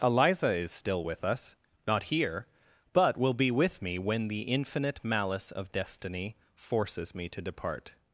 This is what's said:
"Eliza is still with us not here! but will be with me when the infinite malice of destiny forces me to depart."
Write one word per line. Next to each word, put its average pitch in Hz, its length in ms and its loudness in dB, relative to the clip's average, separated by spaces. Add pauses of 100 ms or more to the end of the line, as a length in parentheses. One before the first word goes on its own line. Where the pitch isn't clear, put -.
"Eliza 131 460 4
is 87 220 0
still 92 340 -2
with 82 220 -4
us - 320 -2 (280)
not 107 180 2
here! 113 440 -2 (460)
but 180 240 6
will 131 160 4
be 127 180 2
with 147 300 2
me 90 180 -2
when 110 300 0
the 107 140 -4
infinite 139 600 -2
malice 101 480 0
of 95 220 -8
destiny 92 640 -4 (180)
forces - 580 -2
me 87 140 -6
to - 140 -8
depart." 85 540 -8 (180)